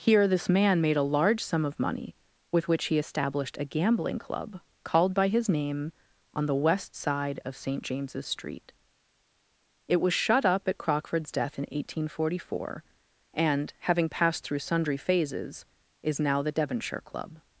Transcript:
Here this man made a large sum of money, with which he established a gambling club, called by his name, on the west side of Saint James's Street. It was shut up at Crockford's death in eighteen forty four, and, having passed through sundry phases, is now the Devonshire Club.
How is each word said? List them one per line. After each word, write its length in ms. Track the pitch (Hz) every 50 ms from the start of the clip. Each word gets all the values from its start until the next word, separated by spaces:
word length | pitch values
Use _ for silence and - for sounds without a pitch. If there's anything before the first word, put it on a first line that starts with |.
| -
Here 240 | 226 220 208 202
this 220 | 196 185 175 - -
man 320 | 175 196 202 202 185 170
made 160 | 160 156 151
a 140 | 147 143 143
large 320 | 147 147 156 196 233 214 -
sum 200 | - - 160 156
of 160 | 143 143 -
money, 360 | - - 80 - - - - _ _ _ _ _ _ _
with 160 | - 170 -
which 180 | - 165 160 -
he 120 | - 160
established 580 | 151 147 - - 151 139 139 135 143 139 - - -
a 100 | 143 139
gambling 480 | - 151 170 220 233 196 - - -
club, 420 | - - - - - 80 - 185 175 _ _ _ _ _
called 300 | - - 165 175 190 185
by 140 | 196 190
his 200 | 196 202 240 226
name, 440 | - 165 151 147 143 143 147 147 160 _ _ _ _ _ _ _ _ _
on 140 | 143 147
the 80 | 143 139
west 400 | 139 147 156 170 196 - - -
side 440 | - - 151 143 143 143 143 143 - -
of 100 | 131 127
Saint 280 | - - 135 135 - -
James's 420 | - 131 139 139 131 - 127 -
Street. 460 | - - - - 73 - - _ - _ _ _ _ _ _ _ _ _ _ _ _ _ _ _ _ _ _ _ _ _ _ _
It 140 | - 180 170
was 140 | 170 185 175
shut 280 | - - - 220 269 247
up 240 | 190 180 196 _
at 120 | 190 185 -
Crockford's 520 | - - 147 151 - - - 165 156 -
death 280 | - 135 120 147 - -
in 80 | 143 -
eighteen 360 | - 147 - - - 160 151
forty 380 | 156 - - 160 156 175 180 -
four, 380 | _ - - - - - - _ _ _ _ _ _ _ _ _ _
and, 420 | _ - 165 156 143 143 147 151 - _
having 280 | - - 175 170 165 160
passed 340 | - - 170 165 160 - -
through 220 | - 151 143 -
sundry 320 | - 170 165 165 151 139
phases, 680 | 139 - - 185 180 160 139 131 95 98 135 156 - - _ _ _ _ _ _ _
is 180 | - 156 147 -
now 220 | 151 143 139 143
the 100 | 143 151
Devonshire 500 | 143 - 151 131 131 113 - - - -
Club. 400 | _ - - 64 - - 156 160 _ _ _ _